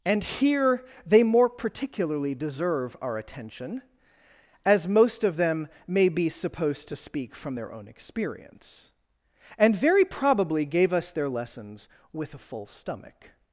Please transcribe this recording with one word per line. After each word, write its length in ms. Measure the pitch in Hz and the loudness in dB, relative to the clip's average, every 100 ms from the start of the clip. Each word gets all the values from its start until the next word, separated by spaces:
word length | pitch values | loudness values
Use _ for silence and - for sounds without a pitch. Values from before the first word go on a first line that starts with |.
And 180 | 180 208 | 0 -2
here 600 | 180 - 285 285 269 254 - - | -2 0 2 4 2 2 -4 -20
they 180 | 160 214 | 4 6
more 260 | 226 233 247 | 8 6 4
particularly 840 | 240 226 - 277 - 165 151 143 | 2 -6 -4 -8 -4 -2 0 -2
deserve 640 | 127 151 135 175 147 123 - | -4 -6 -2 -2 0 -2 -6
our 160 | 131 110 | -6 -6
attention, 680 | - - 110 - 127 254 _ _ _ _ _ _ _ _ | -8 -14 -14 -12 -8 -10 _ _ _ _ _ _ _ _
as 220 | 190 202 170 | 2 4 4
most 360 | 208 233 - | 4 4 4
of 140 | 208 156 | -2 2
them 300 | 170 160 151 - - | 0 0 -6 -14 -2
may 220 | 185 185 | 2 4
be 200 | 160 165 | 4 -2
supposed 580 | - 175 - 156 147 - | -2 -6 -2 -2 -2 -8
to 80 | |
speak 400 | 147 - 151 123 | -10 -8 -8 -8
from 200 | - 147 | -10 -8
their 200 | 127 110 | -8 -8
own 160 | 110 104 | -12 -16
experience, 1040 | - - 226 180 95 - - - - - _ _ _ _ _ - - | -18 -12 -6 -6 -8 -16 -20 -16 -16 -20 _ _ _ _ _ -20 2
and 180 | 220 | 2
very 300 | 196 277 392 | 4 4 4
probably 600 | 381 - 277 214 175 156 | 2 0 2 2 2 -2
gave 280 | 147 165 180 | 0 2 2
us 180 | 175 - | 2 -2
their 180 | 160 143 | -6 -4
lessons 600 | 120 120 - 104 107 - _ _ | -4 -8 -12 -14 -16 -20 _ _
with 220 | 156 156 | -10 -10
a 40 | 135 | -12
full 280 | - 117 104 | -12 -12 -12
stomach. 640 | - - 113 - _ - _ _ | -12 -10 -12 -14 _ -20 _ _